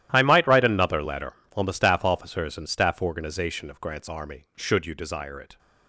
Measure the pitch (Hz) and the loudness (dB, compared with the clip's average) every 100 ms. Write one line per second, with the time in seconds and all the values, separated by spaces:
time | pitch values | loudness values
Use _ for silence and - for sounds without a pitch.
0 | _ 131 135 165 165 131 123 101 90 82 | _ 2 6 4 6 6 6 4 2 0
1 | 73 69 71 _ _ - 95 - 101 87 | -2 -6 -8 _ _ -4 -4 2 2 4
2 | 95 87 - - 78 - 78 - 90 - | 2 0 -4 -6 -6 -8 -10 0 0 0
3 | 90 80 78 80 85 - 73 69 85 76 | -4 -4 -8 -4 -6 -6 -12 -10 -10 -10
4 | - 80 76 67 _ - - 101 82 76 | -10 -10 -10 -14 _ -14 -2 -2 -2 -10
5 | 82 78 71 69 64 - _ _ | -8 -8 -10 -14 -18 -20 _ _